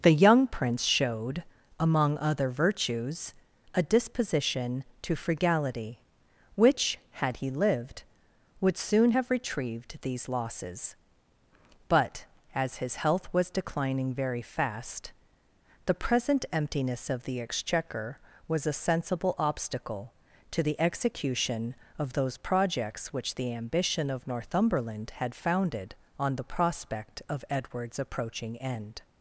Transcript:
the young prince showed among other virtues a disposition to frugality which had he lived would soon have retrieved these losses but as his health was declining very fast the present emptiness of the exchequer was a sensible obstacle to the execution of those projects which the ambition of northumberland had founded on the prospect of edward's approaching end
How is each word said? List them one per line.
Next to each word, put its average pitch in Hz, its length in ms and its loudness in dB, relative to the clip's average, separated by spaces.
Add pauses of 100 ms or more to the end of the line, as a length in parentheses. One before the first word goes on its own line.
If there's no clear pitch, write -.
the 170 100 10
young 214 340 8
prince 123 360 -2
showed 123 600 -2 (360)
among 156 380 4
other 147 320 0
virtues 131 840 -2 (400)
a 180 80 4
disposition 135 1000 0 (200)
to 170 120 0
frugality 143 840 0 (560)
which - 420 4 (160)
had 131 240 -4
he 135 140 -4
lived 139 540 0 (580)
would 185 160 2
soon 226 340 4
have 240 220 0
retrieved 120 720 -4
these 127 260 -4
losses 113 680 -6 (920)
but 143 380 4 (280)
as 135 220 -2
his 127 200 -6
health 165 360 0
was 180 160 2
declining 135 640 -2
very 123 300 -2
fast - 680 -6 (760)
the 180 80 2
present 247 580 2
emptiness 143 560 0
of 127 140 -2
the 127 180 -4
exchequer 120 800 -4 (280)
was 160 200 0
a 147 80 0
sensible 170 640 0
obstacle 127 760 -4 (380)
to 165 120 0
the 151 160 0
execution 127 960 -2 (220)
of 139 160 -4
those 131 240 0
projects 180 800 -2
which - 200 -4
the 123 180 -4
ambition 139 580 -2
of 131 160 -6
northumberland 120 880 -2
had 123 180 -4
founded 170 600 -2 (240)
on 139 160 0
the 123 100 -6
prospect - 840 -4
of 143 180 -4
edward's 123 500 -6
approaching 117 600 -6
end 113 420 -8 (200)